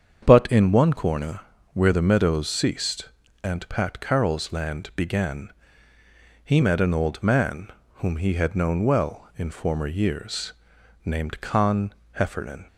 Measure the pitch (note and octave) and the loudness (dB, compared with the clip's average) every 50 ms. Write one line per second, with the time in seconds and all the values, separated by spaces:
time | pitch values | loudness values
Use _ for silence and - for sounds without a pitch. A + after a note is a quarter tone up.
0 | _ _ _ _ - - A#2+ A#2+ - - B2 A2+ G2 F#2 F#2+ A#2 D3 E3 C#3+ - | _ _ _ _ 8 8 8 8 8 4 4 4 4 6 4 4 4 2 0 0
1 | - F2 D#2 D2 D2 D#2+ F#2 G2 - _ _ _ _ _ _ F#2 F#2 F#2+ F2 F2 | -2 -2 -2 -2 -6 -8 -10 -12 -16 _ _ _ _ _ _ 2 2 4 4 4
2 | E2 F#2 G#2 G#2 F#2+ E2+ D#2+ D#2 D2+ - - - - A#2 D2 - - - - - | 4 4 4 4 4 2 2 0 -2 -4 -4 -2 -2 -2 -2 -4 -6 -8 -8 -8
3 | - - _ _ _ _ _ _ - G2 F2+ F2 - _ - - G2 F2 - - | -14 -20 _ _ _ _ _ _ -8 -6 -6 -6 -8 _ -4 -4 -4 -4 -6 -12
4 | - - C3 C3+ A#2+ F2 D#2 D#2 - - - E2 D#2+ D#2 D2+ D2+ - - - - | -6 -2 0 0 2 0 0 -2 -6 -6 -6 -6 -4 -4 -6 -8 -10 -10 -6 -6
5 | F2 E2+ - G2+ G2 D2+ C#2 C#2+ - - - _ _ _ _ _ _ _ _ _ | -4 -2 -2 -2 -2 -4 -6 -10 -14 -16 -20 _ _ _ _ _ _ _ _ _
6 | _ - _ - - - _ _ _ - C#3 D#3 C#3+ G2 F2 E2+ F#2+ F2+ F2 D#2+ | _ -20 _ -20 -20 -20 _ _ _ 0 2 2 4 2 2 2 2 0 2 0
7 | D#2+ D#2 D2+ - - G#2 B2 C#3 G#2 D#2 D2+ D#2 G2 - - _ _ _ _ - | 0 -2 -4 -2 0 0 2 2 0 -2 -6 -10 -16 -18 -20 _ _ _ _ -6
8 | - F#2 E2 D#2 F#2 G2 F2 E2+ E2+ D#2+ - F2+ F2 E2 E2+ E2+ G2+ B2+ C#3+ A#2 | -4 -4 -2 -2 -2 -2 0 0 -2 0 0 0 0 0 0 0 0 0 0 0
9 | D#2+ D2 - - - - _ - F2 D#2+ - - - E2+ D#2+ D#2 D2+ D2 E2 G2 | 0 -2 -6 -14 -20 -20 _ -8 -8 -8 -8 -4 -4 -2 -2 -2 -4 -4 -2 0
10 | G#2+ F#2+ D2 C#2+ - - - - - - - _ _ _ _ _ - - - _ | 0 0 -2 -4 -10 -10 -10 -10 -10 -12 -16 _ _ _ _ _ -20 -20 -20 _
11 | _ - D#2+ D#2+ D#2+ D#2 - - - - - G#2+ G#2 G#2 G#2 G2+ G2+ G2+ - _ | _ -4 -4 -4 -4 -6 -8 -10 -10 -2 0 2 2 2 0 0 -2 -4 -8 _
12 | _ _ - - F#2 - - - - C2+ C#2+ D2 F#2 - _ | _ _ -4 -4 -4 -4 -4 -10 -10 -10 -14 -16 -18 -20 _